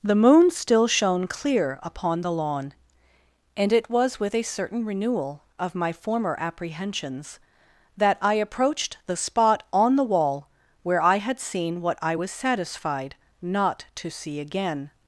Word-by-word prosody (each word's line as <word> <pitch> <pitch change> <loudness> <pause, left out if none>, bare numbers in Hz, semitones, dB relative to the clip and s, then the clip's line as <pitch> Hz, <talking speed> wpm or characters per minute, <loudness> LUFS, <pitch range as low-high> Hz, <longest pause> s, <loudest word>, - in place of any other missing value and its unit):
The 205 0 +3
moon 280 +11 +9
still 235 -9 +3
shone 185 -5 +2
clear 235 - -1
upon 170 0 -3
the 175 0 -3
lawn, 145 -4 -4 0.8
and 200 +1 +1
it 230 -1 +4
was 245 +2 +1
with 205 -1 -3
a 230 - +1
certain 225 +1 -4
renewal 200 - -3 0.2
of 180 0 -5
my 170 -2 -2
former 220 +3 -3
apprehensions 165 -3 -7 0.6
that 205 -1 +3
I 205 +1 +2
approached 255 +7 -1
the 180 -1 -4
spot 220 +4 +3
on 225 +8 +5
the 275 -3 +1
wall 145 -7 0 0.3
where 175 0 0
I 180 +3 +6
had 250 +5 -4
seen 175 -6 -4
what 175 0 -2
I 160 0 -1
was 175 +3 -4
satisfied 160 - -4 0.2
not 190 +2 -1
to 170 - -8
see 155 -2 -9
again. 150 -2 -5
185 Hz, 155 wpm, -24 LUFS, 165-225 Hz, 0.8 s, moon